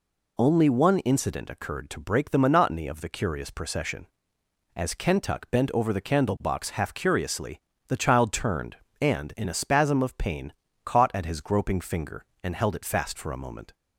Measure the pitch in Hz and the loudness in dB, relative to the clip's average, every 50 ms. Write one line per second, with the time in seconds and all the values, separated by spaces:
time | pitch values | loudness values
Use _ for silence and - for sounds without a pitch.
0 | _ _ _ _ _ _ _ - 120 143 165 165 156 147 120 120 151 185 196 185 | _ _ _ _ _ _ _ 2 4 6 6 6 6 6 6 6 6 4 4 4
1 | - 123 135 135 - 104 - 69 55 50 - _ - - 76 67 67 - - 76 | 2 2 2 2 2 -2 -4 -4 -10 -10 -12 _ -8 -8 -8 -8 -10 -12 -14 -12
2 | 71 - 98 131 147 - - 139 131 131 151 170 170 - 80 82 78 67 76 78 | -4 0 0 0 0 2 2 4 4 6 6 4 4 2 0 -6 -6 -8 -8 -8
3 | - - - - 113 90 76 71 69 - - - 80 - - 82 76 - - - | -8 -10 -6 -4 -4 -4 -2 -4 -8 -10 -8 -8 -8 -6 -6 -6 -6 -6 -8 -10
4 | 90 _ _ _ _ _ _ _ _ _ _ _ _ _ _ - 87 - - - | -14 _ _ _ _ _ _ _ _ _ _ _ _ _ _ -4 -4 -4 -4 -2
5 | - 175 185 202 - - 73 - - _ - 120 135 - - 113 113 110 101 98 | 0 2 2 2 0 -2 -6 -6 -4 _ 0 0 0 2 0 -2 0 0 -2 -2
6 | - - 139 143 135 104 98 - - 78 69 71 - - - - 101 - - - | 0 0 2 2 2 2 -2 -2 -2 -4 -4 -2 -6 -8 -4 -4 -4 -4 -4 -4
7 | - 190 175 107 76 - - - 76 60 76 _ _ _ _ _ _ _ 135 - | 0 0 0 0 0 -2 -6 -6 -6 -10 -12 _ _ _ _ _ _ _ -4 -2
8 | - - 127 120 120 107 - - - 120 90 71 60 58 - _ _ _ _ _ | 2 4 4 4 4 2 0 -4 -2 -2 -2 -2 -4 -8 -12 _ _ _ _ _
9 | 143 151 110 - - 73 - - 107 90 82 - - _ 139 143 156 143 143 135 | 0 0 0 0 -4 -8 -8 -6 -6 -4 -4 -4 -2 _ 2 2 4 4 2 2
10 | 127 127 - - - 104 78 71 65 - - _ _ _ _ _ _ - - 120 | 0 -2 -2 -4 -2 -2 -2 -4 -8 -12 -16 _ _ _ _ _ _ 2 4 4
11 | 123 - - 98 85 80 82 76 - - 101 104 98 - 98 90 - - - 85 | 4 6 2 -4 -4 -4 -6 -6 -2 0 0 0 2 0 -2 -2 -2 -4 -4 -4
12 | 76 - 50 - _ _ _ _ - 90 85 - 110 107 90 - - - - 92 | -4 -6 -10 -14 _ _ _ _ -8 -8 -2 0 0 0 -2 -4 -6 -2 -2 -2
13 | 73 - - - - 78 65 64 65 64 58 55 55 - _ _ _ _ _ | -2 -2 -10 -8 -8 -8 -6 -6 -8 -10 -12 -12 -16 -18 _ _ _ _ _